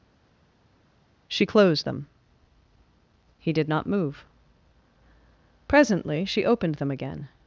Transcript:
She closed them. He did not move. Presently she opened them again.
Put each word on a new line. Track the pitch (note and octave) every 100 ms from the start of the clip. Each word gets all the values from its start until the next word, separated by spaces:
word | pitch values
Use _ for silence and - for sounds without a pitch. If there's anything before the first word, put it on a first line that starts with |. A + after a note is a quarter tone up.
| _ _ _ _ _ _ _ _ _ _ _ _ _
She | -
closed | G3 A3 G3 D3
them. | C3+ B2 C#3+ _ _ _ _ _ _ _ _ _ _ _ _ _
He | -
did | D#3 D3+
not | D#3 -
move. | G3 D3+ C#3+ - _ _ _ _ _ _ _ _ _ _ _ _ _ -
Presently | C#4+ C#4 F3+ - D3+
she | G3 -
opened | F#3 A#3 E3+
them | D3 C#3
again. | C3+ C3+ D#3 C#3+ _